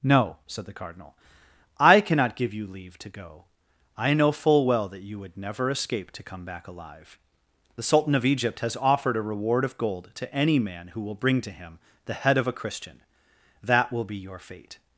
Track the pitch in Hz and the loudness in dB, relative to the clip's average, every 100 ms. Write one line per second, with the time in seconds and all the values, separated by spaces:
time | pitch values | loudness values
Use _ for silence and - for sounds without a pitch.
0 | 135 139 101 78 - - 101 - 87 85 | 6 4 4 -6 -14 -12 -12 -12 -12 -12
1 | 76 _ _ _ _ _ _ - 151 202 | -20 _ _ _ _ _ _ 4 8 8
2 | 208 156 120 - 120 107 101 95 92 - | 6 2 2 0 -4 -4 -10 -10 -16 -16
3 | 107 101 85 78 _ _ _ _ _ - | -16 -14 -16 -18 _ _ _ _ _ -4
4 | 123 151 147 147 156 151 127 117 101 95 | 0 4 4 4 4 6 6 2 0 -8
5 | 101 104 95 95 98 107 127 139 - 113 | -12 -12 -12 -10 -10 -4 -2 -2 -4 -6
6 | 90 - - 92 90 87 - 90 80 78 | -6 -16 -14 -12 -12 -12 -14 -14 -16 -18
7 | 80 - _ _ _ _ _ - 113 156 | -20 -20 _ _ _ _ _ -10 2 2
8 | 151 139 127 139 117 - 117 107 135 139 | 4 2 2 2 -2 -2 -6 0 2 2
9 | 135 110 107 104 107 120 131 - 113 92 | 0 -2 -4 -4 0 0 0 -4 -4 -4
10 | - - 127 139 151 147 104 87 87 110 | -12 -12 -8 -2 2 2 0 -8 -12 -8
11 | 104 104 131 131 110 85 85 82 _ _ | -8 -2 0 0 -2 -14 -16 -18 _ _
12 | - 110 135 135 123 - 107 - - 71 | -12 -2 2 2 0 -4 -8 -10 -14 -20
13 | _ _ _ _ _ _ 110 123 120 120 | _ _ _ _ _ _ 2 2 2 -4
14 | 104 104 95 92 - 90 - - _ | -4 -8 -10 -16 -16 -18 -18 -20 _